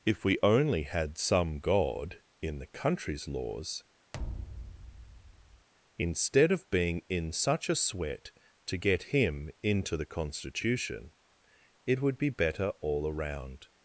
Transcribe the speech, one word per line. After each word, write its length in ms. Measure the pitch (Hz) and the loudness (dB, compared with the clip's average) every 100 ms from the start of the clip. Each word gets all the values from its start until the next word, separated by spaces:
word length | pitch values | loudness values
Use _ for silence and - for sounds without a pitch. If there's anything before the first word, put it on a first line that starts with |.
If 200 | - 104 | 2 2
we 140 | 98 95 | 2 6
only 420 | 101 113 151 90 | 6 6 4 2
had 360 | 73 87 76 76 | 0 -2 -2 -4
some 400 | - 95 85 73 | 2 4 4 0
God 640 | 107 98 73 57 80 - _ _ | 2 4 4 -2 -8 -12 _ _
in 180 | 80 71 | -6 -6
the 80 | 67 | -10
country's 600 | - 139 175 - 71 - | -2 -2 0 -4 -6 -4
laws, 560 | 69 60 53 - - _ _ _ - - - - - - - - - - - - - - - _ _ _ - | -4 -4 -6 -8 -12 _ _ _ -8 -6 -6 -10 -12 -14 -14 -16 -18 -18 -20 -20 -20 -20 -20 _ _ _ -4
instead 520 | 85 80 - 131 160 | -4 -2 2 4 6
of 200 | 185 _ | 2 _
being 320 | 92 87 85 _ | 2 2 0 _
in 200 | 90 80 | -2 -2
such 380 | - - 156 - | -2 0 0 0
a 80 | 165 | -2
sweat 540 | - 95 78 67 - _ _ _ | -2 -2 -6 -6 -12 _ _ _
to 140 | - 90 | -8 0
get 380 | 98 92 - | 2 2 2
Him 360 | 143 104 73 76 - | 2 2 0 -8 -2
into 320 | 107 101 - 80 | 2 2 0 -4
the 100 | 76 | -2
Constitution, 1040 | - 78 - 69 - 110 123 - 55 - _ _ _ _ _ _ _ | -4 -4 -6 -8 -2 0 0 -2 -8 -12 _ _ _ _ _ _ _
it 160 | - 131 | -2 2
would 180 | 139 135 | 2 0
be 120 | 147 | -4
better 420 | 120 82 80 98 - | 2 0 2 -4 -2
all 300 | 78 73 76 | -2 0 0
around. 560 | 76 76 71 65 65 - _ | -2 -4 -6 -8 -14 -20 _